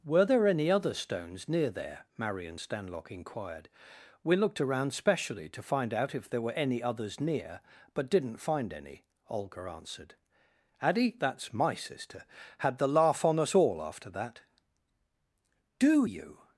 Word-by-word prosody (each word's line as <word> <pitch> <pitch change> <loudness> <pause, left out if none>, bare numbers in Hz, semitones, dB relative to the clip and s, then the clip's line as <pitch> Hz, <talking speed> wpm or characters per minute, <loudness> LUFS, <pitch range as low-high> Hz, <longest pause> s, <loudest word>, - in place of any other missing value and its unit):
"Were 170 +5 +6
there 235 -3 +5
any 170 -3 +4
other 195 -4 +2
stones 90 +2 -6
near 155 -3 +1
there?" - - -10
Marion 95 -7 -5
Stanlock 90 -1 -9
inquired. - - -11 0.5
"We 175 +3 +5
looked 205 -5 +1
around 135 0 0
specially 170 - 0
to - - -12
find 130 -5 -1
out 140 +6 -1
if 115 -8 -7
there 120 - -2
were 115 0 -3
any 125 -4 -1
others 115 -4 -4
near, 145 -1 -3 0.3
but 145 -3 -3
didn't 125 - +2
find 145 - -2
any," 70 -2 -15 0.3
Olga 95 -3 -7
answered. 80 -3 -12 0.7
"Addie 240 0 +3
that's 240 - -3
my - - +2
sister 450 -1 -11 0.3
had 135 -3 0
the 140 0 +3
laugh 160 +2 +5
on 160 -1 +5
us 155 - +1
all 190 - +5
after - - -10
that." - - -8 1.4
"Do 290 +1 +7
you 235 - -5
140 Hz, 155 wpm, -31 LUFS, 110-170 Hz, 1.4 s, Do